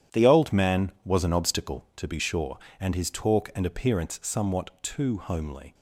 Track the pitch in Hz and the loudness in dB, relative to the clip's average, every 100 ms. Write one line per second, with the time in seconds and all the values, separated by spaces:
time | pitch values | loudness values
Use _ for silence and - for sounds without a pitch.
0 | _ 113 120 160 151 98 95 92 98 - | _ 4 8 8 6 2 4 2 0 -6
1 | 92 92 87 85 82 - - 69 _ - | 0 2 2 0 0 -4 -6 -10 _ -12
2 | 76 80 - 85 71 65 - - 95 90 | -8 -6 -4 -4 -4 -8 -18 -6 -4 -2
3 | 87 - 110 107 - - 87 - 127 101 | -4 -4 0 0 0 -6 -4 -2 0 0
4 | 80 - - 120 101 92 - _ - - | -4 -8 -6 -4 -2 -4 -6 _ -12 -4
5 | 139 101 - 85 76 69 - _ | -4 -4 -4 -6 -6 -10 -18 _